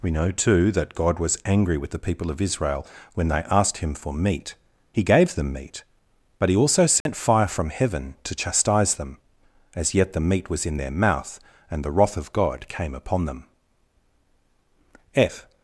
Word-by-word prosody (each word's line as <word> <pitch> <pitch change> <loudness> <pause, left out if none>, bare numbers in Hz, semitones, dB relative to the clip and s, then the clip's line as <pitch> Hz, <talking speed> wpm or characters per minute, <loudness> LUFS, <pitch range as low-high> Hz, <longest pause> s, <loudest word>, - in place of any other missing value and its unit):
We 90 - -2
know, 80 +4 0
too, 95 +1 +4
that 100 - -3
God 85 +1 0
was 85 0 +1
angry 100 -4 +2
with 70 0 -8
the - - -9
people 85 -2 -4
of 75 - -8
Israel 75 -7 -2 0.3
when 85 - -1
they 75 0 0
asked 100 +1 +3
Him 80 -4 -5
for 75 - -9
meat. 85 +1 -3 0.4
He - - 0
gave - - +5
them 70 -2 -4
meat, 65 0 -12 0.6
but 95 - +2
He 90 - +3
also 150 - +5
sent 155 -1 +3
fire 110 -3 +3
from 85 -2 -4
heaven 75 - -3
to - - -6
chastise 105 -2 +3
them: 65 -2 -11 0.6
'As - - 0
yet 95 -1 +2
the - - -3
meat 90 +3 -1
was 80 - -2
in 75 -4 -4
their 70 -1 -6
mouth, - - 0 0.3
and 75 - -6
the 75 - -5
wrath 105 +3 +3
of - - -8
God - - -1
came 75 -6 -6
upon 85 +6 -3
them. 70 -4 -10 1.7
f - - +1
85 Hz, 190 wpm, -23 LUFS, 75-100 Hz, 1.7 s, gave